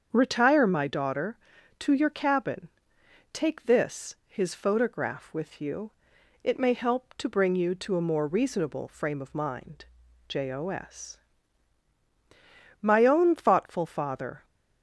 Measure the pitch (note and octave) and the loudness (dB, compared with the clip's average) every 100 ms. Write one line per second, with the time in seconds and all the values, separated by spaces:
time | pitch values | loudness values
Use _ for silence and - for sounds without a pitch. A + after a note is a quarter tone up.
0 | _ A#3 C4 - B3 D4+ A3 E3+ C#3+ D3+ | _ 2 2 2 4 4 4 0 -2 -4
1 | C#3 C3+ F3+ - _ - _ _ - C4+ | -4 -4 -6 -10 _ -20 _ _ 0 2
2 | D4+ - C#4+ C#4 - A#2+ - _ _ _ | 2 0 0 0 -2 -8 -12 _ _ _
3 | _ - _ - D#4 D#4 - A#3 - - | _ -20 _ -4 -4 -2 2 2 2 -6
4 | - - _ - F3+ - G3+ G#3+ A#3 - | -16 -18 _ -6 -6 -2 -2 0 -2 -2
5 | A#2 C3 - D#3+ D3+ - D3 E3 G#3+ _ | -6 -6 -10 -10 -10 -10 -8 -8 -10 _
6 | _ _ _ _ - B3 B3+ A#3+ A#3+ B3+ | _ _ _ _ -6 0 0 0 -2 -2
7 | _ - A#3+ G3+ F#3+ F#3 F3 F#3 - F3+ | _ -10 -4 0 2 2 0 -4 -2 -2
8 | E3+ D#3 D3+ F#3 C4 G#3 D3+ C3 B2 - | 0 0 0 0 -2 -2 -4 -6 -12 -6
9 | D3+ C#3+ C3+ D3+ D3 B2 - D3+ - _ | -6 -4 -6 -6 -6 -6 -14 -20 -20 _
10 | _ _ _ D3 C3+ C3 F3 E3 - - | _ _ _ -6 -4 -6 -6 -8 -10 -18
11 | - - _ _ _ _ _ _ _ _ | -18 -20 _ _ _ _ _ _ _ _
12 | _ _ _ _ _ - - _ G#3 G#3+ | _ _ _ _ _ -20 -20 _ 2 6
13 | A#3+ D4+ F4 D#4+ - F#3 - - D#3+ - | 6 6 4 4 4 4 2 -6 -6 -4
14 | C#3+ C3 B2 C#3 _ _ _ _ | -6 -6 -10 -12 _ _ _ _